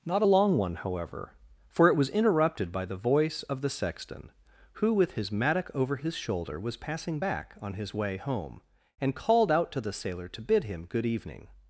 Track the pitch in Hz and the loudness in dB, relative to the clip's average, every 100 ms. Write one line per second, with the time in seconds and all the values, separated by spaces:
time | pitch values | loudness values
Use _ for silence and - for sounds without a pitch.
0 | 160 190 208 190 202 147 92 87 98 90 | 0 2 6 8 6 4 2 -2 -4 -4
1 | 85 - - - - - _ - 170 147 | -4 -8 -12 -14 -20 -20 _ 6 6 6
2 | 139 208 220 160 160 - 87 92 92 95 | 2 4 4 4 2 0 -4 -2 -4 -2
3 | 117 143 156 - - 135 139 - 92 - | 2 2 2 -4 -6 -4 -4 -2 -4 -4
4 | - - - _ _ - - - 220 214 | -14 -14 -16 _ _ -20 -20 -2 0 2
5 | 175 - 101 104 131 175 - 139 131 135 | 2 0 -2 0 2 0 -2 -2 -2 -2
6 | 151 - - 92 80 76 110 - - 160 | -4 -6 -4 -4 -4 -6 -6 -8 -8 -8
7 | - 151 185 90 - - 104 98 101 104 | -6 -4 -2 -4 -8 -12 -10 -8 -6 -4
8 | 104 95 135 120 71 57 _ _ _ _ | -2 -4 -4 -4 -6 -14 _ _ _ _
9 | 139 - - 233 208 156 170 135 107 - | -4 -2 2 4 4 2 0 -4 -6 -6
10 | 101 90 90 - 120 220 113 85 87 113 | -6 -6 -10 -12 0 0 0 -8 -4 -2
11 | 117 113 87 55 - - | -2 -4 -6 -14 -18 -20